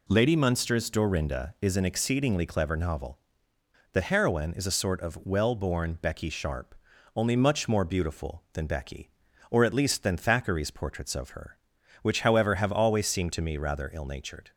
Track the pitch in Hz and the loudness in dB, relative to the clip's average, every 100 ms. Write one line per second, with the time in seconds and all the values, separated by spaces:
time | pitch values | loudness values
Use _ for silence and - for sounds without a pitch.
0 | - 101 131 165 131 123 - 117 110 110 | 4 4 6 6 4 2 0 0 0 0
1 | 107 87 76 64 71 - 101 95 92 - | 2 2 0 -2 -6 -4 -2 0 0 -2
2 | - 135 139 92 82 - 78 80 87 78 | -2 0 0 0 0 -2 -2 -2 -2 -4
3 | 64 64 _ _ _ _ _ _ _ - | -8 -14 _ _ _ _ _ _ _ -2
4 | - 202 185 82 78 90 95 - 101 90 | 0 2 2 0 -2 -4 -2 -2 0 -2
5 | 85 87 95 98 113 117 95 85 82 82 | -4 -8 -2 2 2 0 0 0 -2 -2
6 | 82 - 82 - - 64 - - _ - | -4 -4 -6 -4 -6 -6 -10 -20 _ -20
7 | - - 117 120 135 147 - 107 87 92 | -10 -2 2 4 4 2 0 0 2 0
8 | 80 - - 82 _ - 80 76 - - | 0 -4 -10 -12 _ -8 -4 -4 -6 -16
9 | - _ _ _ - 117 113 117 139 - | -18 _ _ _ 0 4 4 2 0 0
10 | 104 85 - 120 - 82 76 - 76 - | 0 0 2 2 0 -4 -4 -6 -10 -8
11 | - 69 60 - - - _ _ _ - | -8 -8 -8 -14 -16 -20 _ _ _ -4
12 | 107 110 117 113 104 95 101 98 113 107 | -2 2 4 4 4 2 0 2 2 2
13 | 101 - 87 - 82 73 73 73 69 80 | 0 -2 -2 -2 -4 -2 -4 -4 -6 -8
14 | 69 69 - 71 - | -8 -10 -12 -16 -20